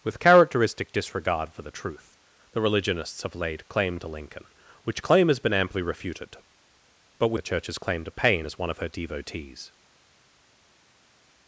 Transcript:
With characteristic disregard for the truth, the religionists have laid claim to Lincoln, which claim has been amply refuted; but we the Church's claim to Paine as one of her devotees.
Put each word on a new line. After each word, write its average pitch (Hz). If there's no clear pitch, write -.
With -
characteristic 156
disregard 85
for -
the 76
truth, -
the 113
religionists 101
have -
laid 82
claim 92
to -
Lincoln, 76
which -
claim 175
has 139
been 107
amply 95
refuted; -
but 117
we 113
the -
Church's 85
claim 85
to -
Paine 90
as 76
one 85
of 82
her 85
devotees. 76